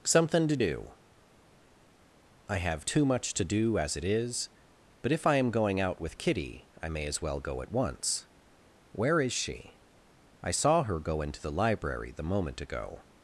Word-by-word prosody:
'Something 165 Hz, 0 st, +6 dB
to 150 Hz, -1 st, +2 dB
do! 130 Hz, -, -1 dB, 1.6 s
I -, -, 0 dB
have 80 Hz, -4 st, -3 dB
too 150 Hz, -1 st, +4 dB
much 130 Hz, -2 st, +1 dB
to -, -, +1 dB
do 110 Hz, 0 st, +2 dB
as 75 Hz, 0 st, 0 dB
it -, -, -6 dB
is.... 115 Hz, +5 st, 0 dB, 0.5 s
But -, -, +1 dB
if 160 Hz, -, +1 dB
I 145 Hz, -, +7 dB
am 125 Hz, -3 st, +3 dB
going 105 Hz, -4 st, +2 dB
out 90 Hz, -3 st, -1 dB
with 80 Hz, 0 st, -8 dB
Kitty -, -, -2 dB
I 80 Hz, -, -5 dB
may 75 Hz, -2 st, -4 dB
as 75 Hz, +3 st, -2 dB
well 70 Hz, -3 st, -3 dB
go 65 Hz, -, -6 dB
at -, -, -12 dB
once. -, -, 0 dB, 0.7 s
Where 160 Hz, +2 st, +3 dB
is 125 Hz, -4 st, +1 dB
she?' -, -, -4 dB, 0.6 s
'I 85 Hz, -, -3 dB
saw 150 Hz, -, +5 dB
her 80 Hz, -, -2 dB
go 75 Hz, -1 st, -2 dB
into 75 Hz, 0 st, -7 dB
the 75 Hz, -, -6 dB
library 105 Hz, +3 st, 0 dB
the 85 Hz, -, -10 dB
moment 85 Hz, -5 st, -2 dB
ago.' -, -, -8 dB
100 Hz, 180 wpm, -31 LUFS, 80-130 Hz, 1.6 s, I